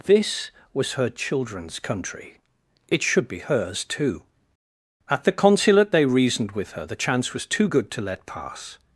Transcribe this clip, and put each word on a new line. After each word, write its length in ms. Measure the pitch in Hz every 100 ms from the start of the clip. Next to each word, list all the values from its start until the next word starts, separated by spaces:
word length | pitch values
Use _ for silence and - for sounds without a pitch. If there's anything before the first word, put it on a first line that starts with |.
This 440 | - 208 208 - - _ _
was 200 | 139 131
her 160 | - 120
children's 680 | - - 143 120 95 82 -
country; 600 | - 104 - - - _ _ _ _ _ _
it 160 | 165
should 240 | - 190 123
be 100 | 90
hers 480 | - 135 90 92
too. 380 | - - 143 82 _ _ _ _ _ _ _ _ -
At 140 | 143
the 60 | -
Consulate 640 | 185 202 202 - 202 208
they 140 | 165
reasoned 480 | 139 127 127 - 104
with 180 | 101 90
her; 140 | - 82
the 80 |
chance 380 | 110 - 123 -
was 120 | 123
too 220 | - -
good 240 | 208 135 101
to 120 | -
let 240 | 98 95 -
pass. 500 | - - - - - _